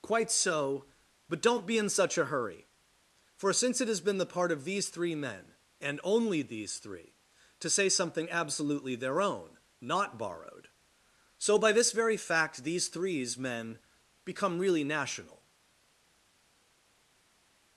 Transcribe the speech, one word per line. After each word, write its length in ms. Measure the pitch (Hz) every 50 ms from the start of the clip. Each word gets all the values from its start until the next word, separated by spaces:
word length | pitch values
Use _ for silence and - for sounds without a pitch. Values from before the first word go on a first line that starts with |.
"Quite 300 | - - 214 233 226 -
so, 540 | - - - 190 165 156 139 139 139 135 - - - _ _ _ _ _ _ -
but 120 | 165 160
don't 260 | - 233 240 233 180
be 100 | 180 233
in 120 | 220 214 196
such 280 | - - 185 - -
a 80 | 170 147
hurry! 420 | 139 151 131 117 101 82 - - _ _ _ _ _ _ _ _ _ _ _ _ _ _
For 180 | - 190 196 170
since 280 | - 240 254 240 -
it 60 | 254
has 140 | 226 220 175
been 160 | 156 202 202
the 80 | 190 175
part 260 | - - 175 180 170
of 120 | 165 143 131
these 260 | 170 196 202 - -
three 260 | - 165 175 175 160
men, 400 | 151 143 123 101 92 - - - _ _ _ _ _
and 200 | - 143 143 143 -
only 380 | 180 208 233 233 220 185 156
these 380 | 127 113 120 110 104 92 - -
three, 360 | - 107 95 85 78 - _ _ _ _ _ _ - _ _ _
to 100 | - 165
say 200 | - 202 196 190
something 400 | 185 - 185 160 - 165 156 165
absolutely 680 | 170 170 165 147 - - 151 143 147 143 131 131 127
their 260 | 113 131 131 139 175
own, 380 | 202 196 139 98 82 - - - _ _ _ _
not 380 | 120 120 160 185 202 - -
borrowed, 520 | 107 117 98 85 82 - - - - - - _ _ _ _ _ _ _ _ _ _ _ _ _
so 200 | _ - - 208
by 140 | 208 214 220
this 200 | 208 233 233 -
very 260 | - 214 226 226 220
fact 460 | - - - 170 160 156 151 - 131 123
these 240 | 151 170 180 -
threes 500 | - - 165 180 190 175 139 127 117 117
men 420 | 123 131 127 120 117 113 113 113 113 _ _ _ _ _ _ _ _ _
become 340 | 185 180 - 202 190 170 175
really 240 | 180 196 175 160 143
national. 580 | 139 151 151 135 - - - 92 - - - _ _ _ _ _ _ _ _ _ _ _ _ _ _ _ _ _ _ _ _ _ _ _ _ _ _ _ _ _ _ _ _ _ _ _ _ _ _ _ _ _ _ _ _ _ _ _